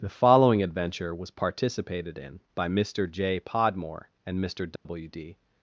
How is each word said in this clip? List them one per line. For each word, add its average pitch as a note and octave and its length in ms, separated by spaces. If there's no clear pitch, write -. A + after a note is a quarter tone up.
The G2+ 80
following B2 540
adventure F2 500
was F2 160
participated F2+ 880
in C#2 220
by F2 120
Mister G2 380
J. F#2+ 340
Podmore F#2 680
and F#2 140
Mister F#2 240
W E2 440
D E2 260